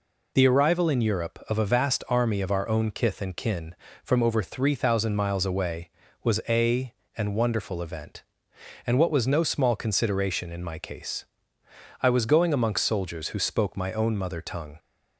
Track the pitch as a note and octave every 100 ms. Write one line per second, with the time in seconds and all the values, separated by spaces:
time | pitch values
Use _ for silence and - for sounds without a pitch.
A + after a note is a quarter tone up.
0 | _ _ _ C3+ C3 B2+ D3 F3 E3+ C3
1 | A2 F#2+ E2 - - G#2+ G#2 A#2+ C#3 -
2 | - B2 A#2 G2+ F#2+ G2 G2 A2 A2 -
3 | A2+ - F#2+ F2+ - F2+ E2 - - -
4 | - B2 A#2 G#2+ G2+ - C#3 C#3 B2+ A2+
5 | A2 G#2 G2+ G2 F#2+ F#2+ F2+ E2 E2+ _
6 | _ _ A#2+ G#2+ - A#2 A#2 B2 B2+ _
7 | _ - G#2 G2+ A#2+ A2 - F2 E2 D#2+
8 | D2+ - _ _ _ - - - - B2
9 | E3+ D3 A#2 C#3+ E3 - B2+ A2 A2+ G2
10 | A2 G2 G2 - E2+ E2+ F2 D#2+ - C#2+
11 | - - - _ _ _ _ - - -
12 | C3 B2 A2+ D#3 F3 C#3 A2+ G2+ - G#2+
13 | F#2 E2+ D#2 G2 - - G#2 - F#2 A2
14 | A2+ G#2+ F#2 E2+ - F2 D2+ D2+ _ _
15 | _